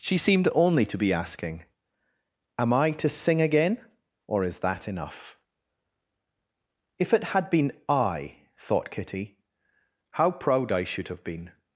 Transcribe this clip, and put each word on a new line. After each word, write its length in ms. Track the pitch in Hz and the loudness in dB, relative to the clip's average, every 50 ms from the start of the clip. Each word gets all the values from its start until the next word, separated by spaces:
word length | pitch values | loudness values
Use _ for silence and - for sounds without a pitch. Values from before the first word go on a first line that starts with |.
| - | 0
She 140 | - 185 | 2 0
seemed 320 | 170 - - 196 185 180 175 - | 2 4 4 4 6 4 4 4
only 300 | 156 170 180 170 143 107 | 4 4 4 4 4 2
to 100 | - - | 2 0
be 160 | 92 107 98 90 | 0 2 2 2
asking: 500 | 82 85 - - - - 82 80 82 - _ _ _ _ _ _ _ _ _ _ _ _ _ _ _ _ _ _ | 0 -2 -4 -8 -8 -8 -8 -8 -10 -14 _ _ _ _ _ _ _ _ _ _ _ _ _ _ _ _ _ _
"Am 160 | - 120 117 120 | -2 0 2 2
I 160 | 131 151 160 151 | 2 2 0 0
to 140 | - - | 0 -2
sing 320 | 147 - - - 170 165 160 | -2 -2 0 2 2 2 2
again, 400 | 160 156 151 151 160 180 226 - - _ _ _ _ _ _ _ _ | 2 4 4 4 4 2 0 -4 -8 _ _ _ _ _ _ _ _
or 180 | - 104 101 95 | -2 -2 0 0
is 160 | 90 87 - | -2 -2 -2
that 280 | - 92 92 90 - | -2 -2 -2 -2 -6
enough?" 520 | 110 95 87 76 76 - - - - - _ _ _ _ _ _ _ _ _ _ _ _ _ _ _ _ _ _ _ _ _ _ _ _ _ _ _ _ _ _ _ _ | -8 -6 -6 -8 -10 -12 -18 -20 -20 -20 _ _ _ _ _ _ _ _ _ _ _ _ _ _ _ _ _ _ _ _ _ _ _ _ _ _ _ _ _ _ _ _
"If 160 | _ 180 - 233 | _ 0 2 2
it 100 | 202 - | 0 0
had 260 | - - 196 175 - | 0 -2 -2 0 2
been 200 | 170 160 143 143 - _ _ | 0 2 2 0 -4 _ _
I," 500 | - 143 135 120 98 85 76 71 73 - _ _ _ _ | -2 0 0 0 0 -2 -4 -8 -10 -16 _ _ _ _
thought 320 | - - - 107 90 - - | -20 -2 0 0 0 0 -4
Kitty, 480 | - - 95 - - 95 101 - _ _ _ _ _ _ _ _ _ _ _ _ _ _ _ _ | -10 -10 -8 -8 -8 -8 -8 -10 _ _ _ _ _ _ _ _ _ _ _ _ _ _ _ _
"how 200 | - - 160 180 | -2 0 0 0
proud 400 | 180 180 - 147 131 131 127 110 | 0 -2 0 0 0 0 0 0
I 120 | 101 90 92 | -2 -2 -2
should 240 | - - - 90 - | -4 -6 -8 -8 -8
have 140 | 90 82 _ | -10 -10 _
been! 280 | 87 85 82 85 87 _ _ _ _ _ | -10 -10 -10 -12 -14 _ _ _ _ _